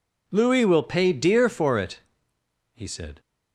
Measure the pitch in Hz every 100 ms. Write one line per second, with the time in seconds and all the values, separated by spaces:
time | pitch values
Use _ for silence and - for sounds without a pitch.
0 | _ _ _ 190 247 254 220 165 - 170
1 | 185 139 156 226 247 - 151 113 90 -
2 | _ _ _ _ _ _ _ _ 98 -
3 | 80 73 _ _ _